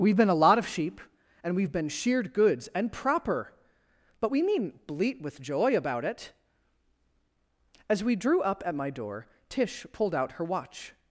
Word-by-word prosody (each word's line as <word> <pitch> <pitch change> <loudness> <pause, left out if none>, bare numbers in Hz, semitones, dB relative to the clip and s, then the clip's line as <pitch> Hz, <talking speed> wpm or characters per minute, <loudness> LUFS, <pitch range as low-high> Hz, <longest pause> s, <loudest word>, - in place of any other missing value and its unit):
We've 200 +1 +5
been 230 -3 +7
a - - +6
lot 160 +5 +8
of 235 - 0
sheep 165 0 -4 0.4
and 175 +1 -2
we've 190 -1 0
been 165 -4 -2
sheared 245 +12 0
goods 210 - +4
and 210 +6 -1
proper! 285 +5 -1 0.7
But 225 - 0
we 275 +2 +3
needn't 395 +3 -1
bleat 190 - -2
with 145 -1 -9
joy 145 - +2
about - - -2
it!" - - -6 1.5
As 210 -1 +1
we 240 +1 +2
drew 280 - +3
up 195 0 -1
at 175 - -2
my 140 -1 -3
door, 110 -5 -9 0.2
Tish 245 -1 -3
pulled 210 -6 -1
out 130 0 -1
her 170 - -6
watch. 185 +2 -6
195 Hz, 180 wpm, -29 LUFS, 155-240 Hz, 1.5 s, lot